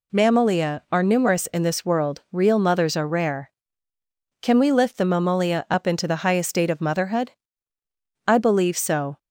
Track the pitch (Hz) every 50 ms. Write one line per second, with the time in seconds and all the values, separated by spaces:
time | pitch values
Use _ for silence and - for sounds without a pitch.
0 | _ _ - 202 214 226 233 233 240 220 190 170 160 151 147 - _ _ - 180
1 | 185 190 220 254 254 220 185 175 - - - 170 170 170 165 - - 175 170 160
2 | 151 147 143 - _ _ - 180 185 214 220 214 196 180 180 180 170 156 - 165
3 | 151 151 165 170 170 156 139 135 139 _ _ _ _ _ _ _ _ _ _ _
4 | _ _ _ _ _ _ _ _ - - 240 240 269 294 277 247 254 240 _ -
5 | 190 185 175 175 175 180 180 185 180 175 170 165 - _ - 185 - 180 170 170
6 | - 165 165 160 - 185 180 180 175 - - 180 170 165 160 151 160 151 156 185
7 | 185 190 214 233 254 - _ _ _ _ _ _ _ _ _ _ _ _ _ _
8 | _ _ _ _ _ - 220 240 220 226 202 196 180 175 170 - - - 160 147
9 | 143 139 143 _ _ _